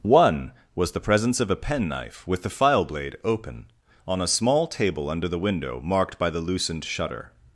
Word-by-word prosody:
One 65 -4 +6 0.2
was 90 -1 -1
the - - -3
presence 115 +4 +3
of - - 0
a - - +3
penknife 65 +2 -5
with 90 0 -1
the 105 - -4
file 135 +8 +4
blade 70 -3 -7
open, 115 +1 -3 0.4
on 95 +1 -1
a 90 - -1
small 130 - +4
table 95 - -2
under 85 +3 -2
the 90 0 -3
window 95 -2 -2
marked 95 +3 0
by 85 - +1
the 85 +1 -4
loosened 85 -2 -2
shutter. - - -5
90 Hz, 190 wpm, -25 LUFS, 80-110 Hz, 0.4 s, One